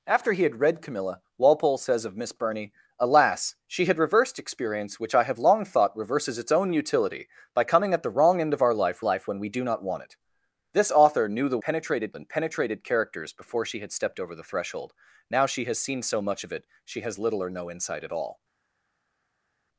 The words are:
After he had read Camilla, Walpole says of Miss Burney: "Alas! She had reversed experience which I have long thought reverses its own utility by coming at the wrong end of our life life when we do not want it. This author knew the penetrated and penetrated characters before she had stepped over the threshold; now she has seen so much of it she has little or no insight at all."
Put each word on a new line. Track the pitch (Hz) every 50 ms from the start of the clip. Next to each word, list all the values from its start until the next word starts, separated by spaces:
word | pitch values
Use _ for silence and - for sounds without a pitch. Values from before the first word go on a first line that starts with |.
| _
After | - 208 247 - 233 196
he | 175 214
had | - 117 110
read | 139 156 165 165
Camilla, | - - 123 98 95 92 90 - _ _ _
Walpole | - 123 139 156 151 - 147 135
says | 127 - - 123 113 110
of | 107 95
Miss | 107 120 -
Burney: | - _ 120 110 107 107 104 101 _ _ _ _ _ -
"Alas! | 123 123 143 151 139 110 90 - - - - _ _
She | _ - - 180
had | 165 180 156
reversed | 160 151 - 220 262 - - -
experience | - - - - 131 110 107 107 104 101 - -
which | 113 110 -
I | 127 117
have | 127 123
long | 113 123 165 202 220 202
thought | - - 120 104 98 -
reverses | 110 107 98 131 147 - - 117 117
its | 117 -
own | 151 175 196 185 170
utility | 151 147 - - 131 104 92 - 65 - _ _ - - _ _
by | 120 120
coming | - 165 170 202 196 180
at | 165
the | - 123
wrong | 98 131 151 170 190 180
end | 160 156
of | 143 - 131
our | 120 117
life | 107 95 87 - -
life | 113 107 95 95 -
when | - 101 98
we | 104 104
do | 101 123 127
not | 123 110 - 95
want | 92 87 78 -
it. | - - _ _ _ _ _ _ _ _ _ _ _ _
This | 190 208 -
author | - 151 151 147 147 131 110 104
knew | 104 117 139
the | 139 127 113
penetrated | - - 156 160 160 - 151 120 107 101 -
and | 78 76 _
penetrated | - 156 160 156 - - 139 110 107 95 -
characters | - 127 113 107 - - 85 78 69 -
before | - 92 - - 117 110
she | - - 107
had | 104 92
stepped | - - 113 98 - -
over | 92 85 85
the | 80 80
threshold; | - - 90 87 - - 82 - - _ _ _ _ _ _ _ _
now | 110 127 139
she | 135 - 131 120
has | 117 117 -
seen | - - 135 127
so | 117 - - 107
much | 101 101 98 - -
of | 87 87
it | 80 _ _ _ _ _
she | - - 113
has | 101 117 98 98
little | 107 113 110 101 92
or | 92
no | 92 90 87 87
insight | 87 87 - - 85 76 78
at | 82 87
all." | 82 71 57 - _ _ _ _ _ _ _ _ _ _ _ _ _ _ _ _ _ _ _ _ _ _ _ _ _ _ _ _